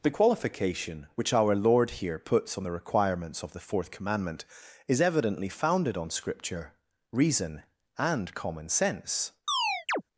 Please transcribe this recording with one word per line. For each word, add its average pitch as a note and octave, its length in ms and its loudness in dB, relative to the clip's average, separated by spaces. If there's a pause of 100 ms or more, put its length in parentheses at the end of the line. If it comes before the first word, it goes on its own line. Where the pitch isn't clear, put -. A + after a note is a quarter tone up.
The D3 80 4
qualification F#2+ 1040 0
which A#2+ 180 0
our G#2+ 220 6
Lord A2+ 340 6
here E2+ 300 -6
puts - 380 0
on F#2 80 -6
the F2+ 80 -4
requirements F2 680 0
of - 120 -10
the - 60 -12
fourth F2+ 300 -4
commandment, F#2+ 560 -4 (420)
is C3 140 2
evidently A#2 480 0
founded D#3 480 0
on E2 140 -6
Scripture, - 640 -8 (360)
reason, G#2+ 520 0 (340)
and C#3+ 360 -2
common E2 340 -8
sense. - 720 -4 (800)